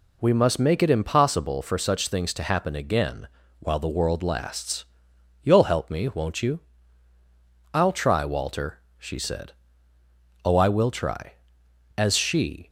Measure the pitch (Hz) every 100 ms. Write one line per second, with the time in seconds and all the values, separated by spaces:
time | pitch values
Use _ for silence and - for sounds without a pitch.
0 | _ _ 117 117 123 - 131 170 165 120
1 | 101 147 139 87 71 69 - 92 - 98
2 | - 95 87 - 90 92 - 73 73 110
3 | 80 55 50 _ _ _ - 76 80 78
4 | 82 85 87 71 - - - - - _
5 | _ _ _ _ 131 190 - 82 - 78
6 | 127 - 80 - 120 160 _ _ _ _
7 | _ _ _ _ _ _ _ 151 185 185
8 | 131 82 71 71 67 - 71 - _ _
9 | - 64 - - - _ _ _ _ _
10 | _ _ _ _ 90 90 101 104 120 -
11 | 71 53 - _ _ _ _ _ _ -
12 | 104 - - 165 95 - -